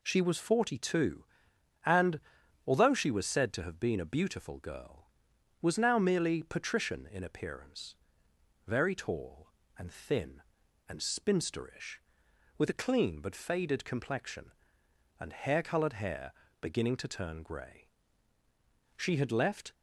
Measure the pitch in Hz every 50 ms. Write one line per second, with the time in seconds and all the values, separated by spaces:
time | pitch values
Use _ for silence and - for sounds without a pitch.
0 | _ - - 190 180 175 165 - - - 220 240 220 - 147 - - - - 165
1 | 143 90 71 71 - _ _ _ _ _ _ _ _ _ _ _ - 151 170 180
2 | 180 180 160 143 _ - - - _ _ _ _ _ - 131 139 220 277 277 -
3 | - 156 113 101 90 - - 147 131 104 - - 82 85 80 82 - 120 113 95
4 | 85 78 - 143 190 185 - - - - 71 67 - 80 71 65 62 64 71 -
5 | - _ _ _ _ _ _ _ _ _ _ _ - 170 170 220 226 240 240 226
6 | 190 180 185 175 170 165 165 165 - _ - 170 - - - 220 - - 87 65
7 | 67 - - 95 90 82 - - - 82 71 67 69 69 - - - - - _
8 | _ _ _ _ _ _ _ _ _ _ _ _ _ - 110 127 156 196 185 -
9 | - - 90 73 64 65 67 69 78 _ _ _ _ _ _ - 92 85 - -
10 | - - 151 117 78 65 65 67 - _ _ _ _ _ _ _ _ - - 80
11 | - - - - _ 214 202 175 - - - - 64 64 - - - - - -
12 | _ _ _ _ _ _ _ _ _ _ _ - 151 - - - - - 262 247
13 | 180 98 78 76 73 98 - - - - 170 180 185 147 139 123 - - 127 120
14 | - - 139 135 - - - - - - _ _ _ _ _ _ _ _ _ _
15 | _ _ _ _ - 82 - - - 139 143 170 165 - - 160 156 151 127 101
16 | 107 95 78 69 65 71 - - - _ _ _ - 80 76 117 113 120 127 -
17 | - 123 - - 95 82 78 80 80 - - 69 64 64 - - _ _ _ _
18 | _ _ _ _ _ _ _ _ _ _ _ _ _ _ _ _ _ _ _ -
19 | - - 175 139 139 117 117 113 135 196 208 - - - _ _